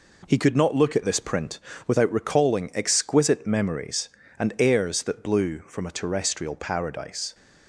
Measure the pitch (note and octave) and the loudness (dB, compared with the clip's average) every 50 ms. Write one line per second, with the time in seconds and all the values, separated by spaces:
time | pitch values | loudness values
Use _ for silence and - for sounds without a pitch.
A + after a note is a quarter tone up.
0 | _ _ _ _ - - C#3+ B2+ - C#3+ A#2 C#3 D#3 D#3+ - C3+ D3+ D3 - A2 | _ _ _ _ 0 0 0 4 4 4 4 4 2 2 4 2 2 2 2 0
1 | - G2 - - - - - F2 D#2 C#2+ - - _ - - - - - B2 B2 | 0 0 -2 -2 -4 -2 -2 -2 -2 -4 -10 -14 _ -18 -18 -8 -2 0 2 4
2 | A#2 - - A2 - - - D3 D3 C3+ A2+ G2 F2+ D#2 - G#2 G#2 - - - | 4 2 2 -2 -4 2 2 2 2 4 0 -2 -4 -4 -6 -4 -2 0 0 -2
3 | - - - D3 D3 D#3 C#3 - - G#2+ G#2+ G#2+ G2+ F#2 E2 C#2 - - - - | -2 2 2 2 4 4 0 0 0 -2 0 0 0 0 -2 -6 -8 -6 -8 -8
4 | - - _ _ _ - - - A2 A2 - - B2+ C3 B2+ A2+ F#2+ F2 E2+ - | -8 -8 _ _ _ -20 -6 -4 -4 -4 0 2 4 4 4 2 2 0 -4 -4
5 | - - F#2 - - G#2 G#2 G2+ G2 F2 D#2+ D#2 - - - - F2+ E2+ - - | -4 -4 -6 -6 -2 0 2 2 2 0 -4 -8 -12 -10 -8 -8 -8 -6 -6 -6
6 | - F2 F#2 G2 F#2+ - - - E2+ D#2 D2 - - - F#2 F2 F2 E2 C2+ C2+ | -4 -2 -2 -2 -2 -4 -4 -4 -6 -8 -8 -8 -6 -4 -4 -2 -2 -4 -8 -10
7 | - - - - - - - _ _ _ _ _ _ | -12 -10 -10 -10 -10 -10 -12 _ _ _ _ _ _